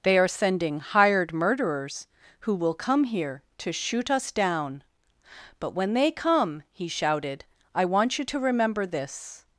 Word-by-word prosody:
"They 190 0 +6
are 185 0 +7
sending 180 -5 0
hired 195 +2 +5
murderers 160 - -1 0.3
who 215 -3 -1
will 165 -3 0
come 265 - +2
here 160 - -4
to 175 - -5
shoot 240 +9 -2
us 270 0 0
down! 155 -9 -1 0.8
But - - -5
when 190 +4 -1
they 280 +5 +4
come," 310 - +1
he 175 -3 -8
shouted, 150 -3 -2 0.3
"I 180 - +2
want 210 +9 +2
you 290 - -2
to 285 +2 -4
remember 225 -5 +1
this! 140 -7 -8
185 Hz, 155 wpm, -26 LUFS, 160-240 Hz, 0.8 s, are